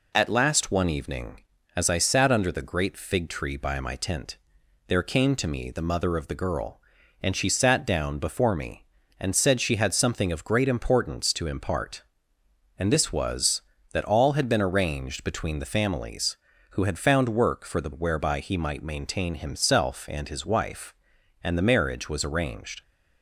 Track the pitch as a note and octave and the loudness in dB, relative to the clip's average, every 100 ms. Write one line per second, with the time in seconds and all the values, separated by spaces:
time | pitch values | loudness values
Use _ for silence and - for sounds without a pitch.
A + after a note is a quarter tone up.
0 | _ G#2+ G2+ A2 C#3+ D3+ - F#2+ F2+ D2 | _ 2 4 4 4 2 2 2 2 0
1 | C2+ C2+ A1+ - _ _ _ - E2+ E2+ | -4 -8 -8 -14 _ _ _ -2 0 2
2 | - C3+ C3+ A#2 F2+ D2+ C2+ F2 F#2+ - | 2 4 4 4 2 -4 -4 -2 -2 -4
3 | - F#2+ E2 - - C#2 C#2+ C2+ B1+ C2 | -2 -2 -2 -6 -4 -4 -4 -4 -4 -6
4 | - D#2 - - _ _ _ _ - F#2 | -4 -4 -6 -16 _ _ _ _ 0 0
5 | - C3+ C3+ C3+ E2+ C#2 B1+ - E2 F2 | 2 2 2 2 -2 -4 -6 -4 -2 0
6 | F2+ E2 D#2 - F#2 D#2 A1 - _ _ | 2 0 -2 -4 -2 -2 -4 -10 _ _
7 | _ _ F#2+ F#2+ G2 - B2+ B2+ D2+ E2+ | _ _ -4 0 -2 2 2 2 0 0
8 | D2 D2 - - B2 F2 A#1+ - _ _ | 0 -2 -4 0 0 0 -6 -12 _ _
9 | _ _ F#2+ - C#3+ B2+ - G#2+ G#2 - | _ _ -2 2 2 2 2 2 2 2
10 | B2 A#2 F#2+ E2 - A2+ C3+ A#2+ - B2+ | 0 2 0 -2 0 2 2 0 2 2
11 | G#2 B1+ - - E2 C#2 - D2 G#1+ - | 2 -2 -2 0 -2 -4 -2 -4 -4 -12
12 | _ _ _ _ _ _ _ - F#2+ D#3 | _ _ _ _ _ _ _ -2 2 2
13 | - D#2 B1 B1 - - _ _ _ E2 | 2 0 -2 0 0 -2 _ _ _ -4
14 | - G#2+ C#3 C#3+ B2 A2+ G2 F#2+ F2 C#2 | 2 4 4 2 2 2 2 2 0 -2
15 | C2 - - - E2 D2+ C2+ G#2+ G#2 F2+ | -6 -6 -6 -4 -4 -4 -2 0 0 -2
16 | - - - - _ _ _ - G2 E2+ | -6 -4 -6 -6 _ _ _ 0 0 2
17 | C#3+ C3+ B2 A2 G#2 C2+ - E2+ D2 D2 | 4 4 4 4 2 2 -4 -4 -4 -4
18 | E2+ D#2 D2+ C#2+ - F#2+ D2+ C#2 D#2 D2 | -2 0 0 -2 -2 -2 -2 -4 -6 -8
19 | C#2+ - F2 D#2+ D2+ - - B2+ C2+ - | -6 -4 -4 -4 -8 -2 2 2 2 -4
20 | - D2 D2 C#2 - G#2+ - - - _ | -8 -8 -6 -8 -2 0 -2 -8 -16 _
21 | _ _ _ _ E2+ E2+ G2+ B2+ C#2 B1 | _ _ _ _ -2 0 4 2 2 -4
22 | - D2+ D2 D#2 D#2 A1+ - - _ _ | -6 -4 -2 -2 -2 -6 -14 -16 _ _
23 | _ _ | _ _